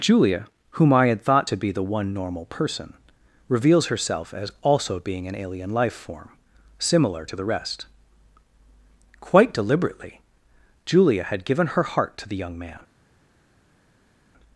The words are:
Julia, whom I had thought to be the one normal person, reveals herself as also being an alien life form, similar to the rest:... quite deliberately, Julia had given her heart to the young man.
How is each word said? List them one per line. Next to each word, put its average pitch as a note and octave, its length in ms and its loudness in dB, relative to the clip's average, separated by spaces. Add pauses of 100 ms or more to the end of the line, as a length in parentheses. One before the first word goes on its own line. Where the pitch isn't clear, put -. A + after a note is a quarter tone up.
Julia, C#3 460 4 (240)
whom D#3 200 4
I B2+ 160 6
had A2+ 140 0
thought C#3 260 2
to G#2+ 100 -4
be G#2 140 -2
the F#2+ 120 -4
one G2 300 -4
normal F2+ 320 -8
person, - 480 -8 (560)
reveals C#3 380 4
herself F#2 460 -6
as G2 180 -10 (100)
also C#3 360 0
being F#2 300 -6
an F#2+ 80 -8
alien F#2 360 -8
life A#2 220 0
form, D#2+ 360 -16 (480)
similar G2 480 0
to - 120 -12
the F#2+ 100 -6
rest:... - 420 -6 (1300)
quite G#3+ 360 4
deliberately, A2+ 680 -2 (640)
Julia D3 380 4
had F#2+ 220 -6
given D#3 240 0
her F3+ 120 0
heart - 360 -2
to - 100 -16
the G2+ 80 -6
young F2 240 -8
man. E2 180 -14 (1800)